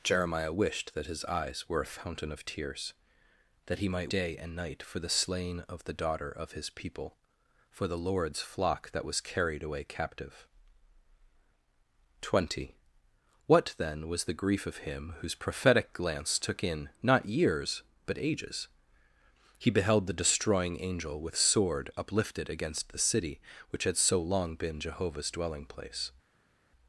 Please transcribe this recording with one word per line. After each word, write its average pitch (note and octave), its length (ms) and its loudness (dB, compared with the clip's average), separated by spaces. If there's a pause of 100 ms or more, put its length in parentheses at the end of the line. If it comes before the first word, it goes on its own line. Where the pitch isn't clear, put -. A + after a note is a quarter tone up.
Jeremiah E2 500 2
wished F#2 420 0
that D2+ 100 -2
his D#2+ 200 -8
eyes D2+ 420 -4
were D#2+ 140 0
a D2 40 -2
fountain - 460 -8
of D2 120 -10
tears, - 520 -6 (720)
that E2+ 120 -2
he G2 80 0
might F2+ 240 -2
day F2+ 280 0
and E2 180 -10
night E2+ 280 -6
for - 180 -6
the E2+ 80 -6
slain F2+ 600 0
of E2 160 -10
the - 80 -4
daughter D#2 380 -2
of D#2 220 -10
his - 180 -6
people, - 460 -10 (540)
for - 180 -4
the E2+ 100 -2
Lord's E2+ 420 0
flock - 520 0
that - 120 -2
was - 160 -2
carried D#2+ 440 0
away D2 200 -4
captive.(twenty) - 3000 -6 (680)
What, E3 300 6
then, D#2 320 -4
was E2+ 160 -2
the - 80 0
grief F#2+ 340 2
of F2+ 120 -6
Him D2+ 420 -6
whose E2 140 -6
prophetic - 580 4
glance D#2 460 -2
took - 260 -2
in, D#2 240 -2 (140)
not B2 240 4
years, G#2 560 2 (240)
but - 120 -2
ages! - 500 -4 (920)
He - 120 2
beheld G2+ 360 6
the F#2 80 -2
destroying F2+ 680 2
angel E2 380 -2
with D#2+ 160 -6
sword E2+ 600 4
uplifted G2 520 -2
against D#2+ 420 -4
the - 80 -10
city E2+ 420 0 (300)
which - 140 -4
had F2+ 140 2
so - 240 6
long F2 320 2
been D#2+ 260 -4
Jehovah's D#2 520 -4
dwelling D#2 340 -4
place. - 460 -8 (760)